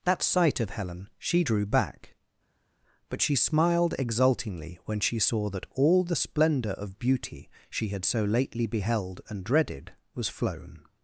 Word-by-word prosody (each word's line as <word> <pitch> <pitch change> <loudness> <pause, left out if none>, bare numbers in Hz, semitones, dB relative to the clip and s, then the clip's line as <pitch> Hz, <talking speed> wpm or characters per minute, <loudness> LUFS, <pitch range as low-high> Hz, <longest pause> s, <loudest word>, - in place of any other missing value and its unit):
That 180 0 +1
sight 170 -7 +3
of 110 -4 -2
Helen, 95 -2 -7
she 175 0 +2
drew 110 -9 +1
back; 100 - -1 0.9
but - - -6
she 145 - +4
smiled 170 +5 +3
exultingly 115 - 0
when 105 -1 -3
she 115 +2 +1
saw 105 -1 +2
that 95 -1 -7
all 165 +8 +4
the 175 -1 -2
splendour 145 -8 +1
of 100 -1 -9
beauty 130 +2 -2 0.2
she 110 - -3
had 100 -2 -4
so 110 -4 +2
lately 115 +2 0
beheld 105 -4 -2
and 100 -3 -7
dreaded 125 - 0 0.2
was - - -2
flown. - - -6
115 Hz, 160 wpm, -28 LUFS, 100-150 Hz, 0.9 s, she